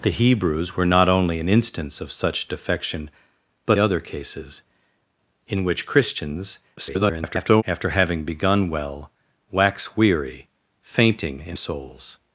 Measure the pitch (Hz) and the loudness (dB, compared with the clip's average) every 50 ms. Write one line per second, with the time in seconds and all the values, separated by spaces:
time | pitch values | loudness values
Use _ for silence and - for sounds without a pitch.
0 | - 104 85 - 120 123 127 107 92 82 76 80 87 90 - - 90 90 90 92 | 0 -2 0 4 4 4 4 4 2 0 0 -2 -4 -4 -2 0 2 4 6 6
1 | 92 90 92 95 92 85 85 80 80 90 101 117 113 - - - 78 71 - - | 6 6 4 4 4 2 0 -2 0 2 2 2 2 0 -6 -6 -8 -8 -8 -10
2 | 85 - - - - 85 78 - - _ 78 76 - - 90 85 - - - 82 | -8 -8 -6 -2 -2 -2 -2 -4 -6 _ -8 -8 -2 -4 -4 -2 -2 -6 -6 -8
3 | 76 73 _ _ _ _ _ _ _ _ _ _ _ - 107 90 107 104 92 82 | -8 -10 _ _ _ _ _ _ _ _ _ _ _ 2 4 4 4 2 2 -2
4 | - - - 73 69 - - 78 76 71 - - _ _ _ _ _ _ _ _ | -2 -6 -10 -10 -10 -10 -12 -12 -12 -14 -16 -18 _ _ _ _ _ _ _ _
5 | _ _ _ _ _ _ _ _ _ - 101 98 92 90 85 - - - - 143 | _ _ _ _ _ _ _ _ _ -6 -4 -2 0 0 -2 -2 -4 2 2 2
6 | 131 - - - - 73 73 85 98 - - - _ _ _ - - - - 98 | 2 2 -4 -6 -6 -6 -6 -6 -8 -10 -12 -16 _ _ _ -12 -10 -4 -2 0
7 | 104 101 82 80 80 - - 95 - - 110 110 - - 87 - - 90 80 95 | 2 2 0 -2 -6 -4 -6 -4 2 4 4 4 4 0 -4 -2 -2 0 2 2
8 | 92 85 87 80 78 78 78 76 - 95 98 101 98 85 80 76 71 71 71 73 | 2 2 0 -2 -2 -6 -4 0 2 2 4 4 2 0 -2 -4 -4 -6 -8 -10
9 | 76 - _ _ _ _ _ _ _ _ - 95 98 98 - - - - _ 107 | -14 -18 _ _ _ _ _ _ _ _ 2 4 4 4 2 -2 -12 -6 _ 2
10 | 110 104 87 78 69 65 64 65 - _ _ _ _ _ _ _ _ - - - | 4 4 4 2 -2 -6 -10 -14 -20 _ _ _ _ _ _ _ _ -4 2 4
11 | 117 113 107 - - 78 67 67 76 85 87 - - - 80 71 67 64 62 62 | 4 4 4 0 -6 -8 -8 -10 -10 -10 -10 -8 -6 -6 -6 -8 -8 -12 -16 -18
12 | - - - _ _ _ | -18 -18 -18 _ _ _